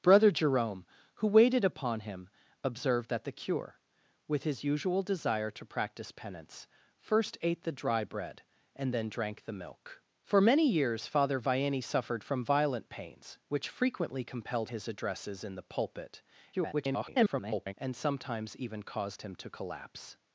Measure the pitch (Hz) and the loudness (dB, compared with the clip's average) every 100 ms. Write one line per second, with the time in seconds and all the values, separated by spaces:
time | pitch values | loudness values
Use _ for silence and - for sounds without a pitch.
0 | - 202 208 165 156 131 117 92 - - | 10 10 8 6 2 4 0 -4 -12 -20
1 | _ - 214 214 240 247 196 - 127 113 | _ -2 6 8 8 6 2 0 -2 -2
2 | 110 92 92 _ _ _ 135 117 139 123 | -4 -8 -12 _ _ _ -4 -2 0 0
3 | 117 117 - - - 160 101 - _ _ | 0 -4 -4 -10 -4 -4 -4 -16 _ _
4 | _ _ - 147 156 135 147 147 180 185 | _ _ -4 -2 -2 -2 -2 0 0 -2
5 | 190 185 135 110 107 - 113 - 107 - | -2 -2 0 0 -2 -6 -8 -4 -4 -6
6 | 107 - 107 87 80 - - _ _ _ | -14 -10 -10 -10 -14 -20 -20 _ _ _
7 | - 220 214 - 170 170 170 143 135 113 | 0 0 2 -2 -2 -2 -4 -4 0 0
8 | 104 104 85 - _ _ _ - 135 117 | -2 -6 -8 -12 _ _ _ -4 -2 0
9 | 110 120 107 110 - 101 82 60 - - | -2 -2 -4 -4 -8 -8 -10 -14 -18 -20
10 | _ _ - 202 202 294 311 170 131 113 | _ _ 2 6 6 6 4 4 2 0
11 | - 147 139 135 127 131 143 139 - 135 | 0 2 2 2 2 2 0 -2 0 -2
12 | - 117 - 131 120 143 147 120 - - | 0 -6 -2 -4 2 2 2 -2 -8 -14
13 | 85 - - - _ 143 - - 254 - | -14 -16 -20 -20 _ -4 -4 0 0 0
14 | 170 131 120 123 - 120 110 117 117 104 | -4 -4 -6 -8 -4 -4 -2 -6 -6 -6
15 | 107 92 - 98 104 95 - - 110 - | -6 -6 -8 -8 -8 -10 -8 -4 -4 -6
16 | 80 - _ - - 190 175 147 139 135 | -14 -16 _ -20 -8 -4 -2 -2 -2 -2
17 | - - 214 131 101 107 - 98 135 123 | -2 2 2 2 -2 -4 -4 -6 -6 -2
18 | 147 139 - 113 110 - 120 107 - 113 | -2 -2 -4 -6 -6 -8 -8 -8 -6 -4
19 | 101 - 101 90 - - 95 76 67 - | -6 -6 -12 -10 -14 -8 -8 -8 -12 -16
20 | - - _ | -18 -20 _